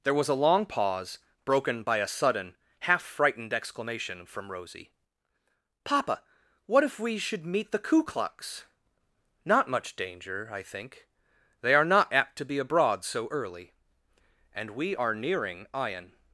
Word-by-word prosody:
There 140 - +3
was 145 0 +1
a - - +4
long 160 +9 +5
pause 95 - -3 0.3
broken 135 -4 +1
by - - +2
a - - 0
sudden, 90 -1 0 0.2
half 180 0 +4
frightened 125 -6 0
exclamation 115 -5 -5
from 100 +2 -11
Rosie. 90 -2 -13 0.9
"Papa! 285 -1 0 0.4
what 280 - +6
if 285 -7 -3
we 225 0 -2
should 200 -4 -4
meet 200 +5 -3
the 215 - 0
Ku 320 +7 +4
Klux!" - - -6 0.8
"Not - - +5
much - - -3
danger, 95 +4 -7
I 100 -2 -7
think: - - -13 0.5
they - - +6
are 150 +1 +8
not 195 +4 +6
apt 135 0 +3
to 145 - -6
be 140 0 -5
abroad 135 -2 +2
so - - -4
early. 90 0 -7 0.8
And 110 0 -7
we 190 - -3
are 115 -3 0
nearing 110 - -3
Ion." 95 -9 -5
130 Hz, 155 wpm, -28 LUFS, -, 0.9 s, are